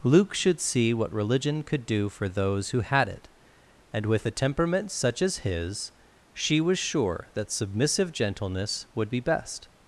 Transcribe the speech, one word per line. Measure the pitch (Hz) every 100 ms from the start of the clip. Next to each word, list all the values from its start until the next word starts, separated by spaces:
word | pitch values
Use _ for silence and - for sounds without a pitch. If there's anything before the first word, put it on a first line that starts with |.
Luke | 127 160 202
should | - 190 165
see | - 127 113
what | 117 107
religion | 110 104 131 147 151
could | 147 147
do | 117 107 101
for | - 101
those | 95 98 98 98
who | 123
had | 110 139 127
it, | 92 - - - - - - -
and | 110 107
with | 110
a | 117
temperament | - 135 143 170 185 208
such | - 123 -
as | 185 -
his | 104 85 85 98 - - - _ _
she | - - 156
was | 165 185
sure | - 160 101 87 -
that | - 104
submissive | - 104 101 147 - 185
gentleness | - 107 98 98 92 104 - -
would | - 104
be | 120
best. | 123 165 - - - _